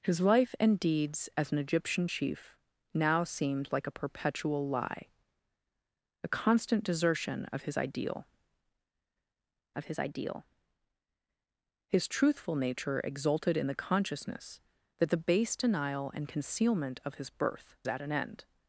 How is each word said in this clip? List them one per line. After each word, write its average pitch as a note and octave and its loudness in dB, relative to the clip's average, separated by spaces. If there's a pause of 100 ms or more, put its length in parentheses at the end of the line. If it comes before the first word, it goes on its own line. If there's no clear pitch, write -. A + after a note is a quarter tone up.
His E3+ 0
life A3 6
and A3 6
deeds D3+ 0
as D3+ 0
an D3 2
Egyptian E3 0
chief - -4 (360)
now D#3+ 4
seemed C#3 -2
like C#3 -2
a C#3+ -6
perpetual C#3+ -2
lie, - -4 (1160)
a E3+ -8
constant A3+ 2
desertion E3 0
of - -6
his D3 -6
ideal - -4 (1500)
of C#3+ -6
his D#3 -6
ideal. - -4 (1400)
His - 2
truthful C#4 2
nature C3 0
exulted D3 0
in D3 0
the C#3 -2
consciousness - -4 (380)
that E3 4
the E3+ 2
base F3+ 2
denial C#3+ 0
and D3+ -4
concealment D3 0
of C#3+ -6
his C#3 -8
birth - -4 (100)
at B2+ -4
an C#3+ -6
end. - -4 (240)